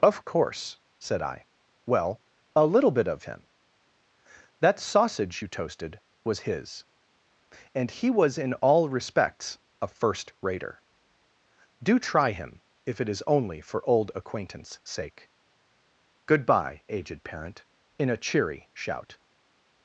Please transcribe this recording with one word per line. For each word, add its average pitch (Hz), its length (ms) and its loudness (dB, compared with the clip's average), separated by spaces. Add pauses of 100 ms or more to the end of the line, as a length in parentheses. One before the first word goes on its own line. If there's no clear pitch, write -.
"Of - 220 2
course," - 540 -2 (180)
said 95 240 -4
I. 67 240 -8 (400)
"Well; 104 360 0 (340)
a 156 100 8
little 226 240 4
bit 120 180 2
of 78 180 -6
him. - 200 -14 (1120)
That 180 200 4
sausage - 640 0
you 101 80 -8
toasted 80 500 -10 (240)
was 107 240 -2
his, 80 380 -8 (920)
and 127 160 -2
he - 180 -2
was 170 300 4
in 131 160 -2
all 151 340 4
respects - 720 -2 (220)
a 101 80 -4
first - 420 -2 (100)
rater. 92 400 -6 (1000)
Do 226 160 4
try 143 320 2
him, 82 300 -12 (260)
if 123 140 -6
it 113 80 -2
is 101 180 -6
only 110 340 0
for - 280 -8
old 110 260 2
acquaintance - 720 -10
sake. - 440 -12 (1000)
Good 151 180 4
bye, 80 440 0
Aged 82 340 -8
Parent!" 82 420 -12 (320)
in 131 140 0
a 110 60 -2
cheery 90 580 -2
shout. - 420 -10 (680)